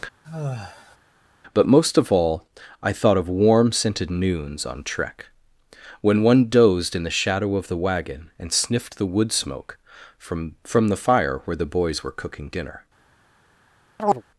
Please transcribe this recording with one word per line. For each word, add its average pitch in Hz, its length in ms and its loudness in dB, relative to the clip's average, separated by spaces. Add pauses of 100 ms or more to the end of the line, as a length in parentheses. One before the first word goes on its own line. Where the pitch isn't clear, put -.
(1500)
But - 140 2
most 143 300 4
of 147 140 2
all 82 360 0 (360)
I 101 100 0
thought 101 240 4
of 87 120 -2
warm 113 440 4
scented 95 380 -4
noons 87 540 -4
on 64 180 -10
trek, - 440 -8 (760)
when 104 220 2
one 120 260 6
dozed 107 460 4
in 87 80 -4
the 82 80 -4
shadow 98 460 -2
of 92 100 -4
the 90 100 -4
wagon 82 600 -4
and 85 140 -10
sniffed - 440 -4
the 104 100 -2
wood 107 240 0
smoke - 480 -8 (380)
from 82 460 -8
from 110 260 2
the 101 80 0
fire 90 480 0
where 87 120 -6
the 80 100 -4
boys 82 380 -2
were 65 80 -10
cooking - 380 -12
dinner. - 340 -10 (1500)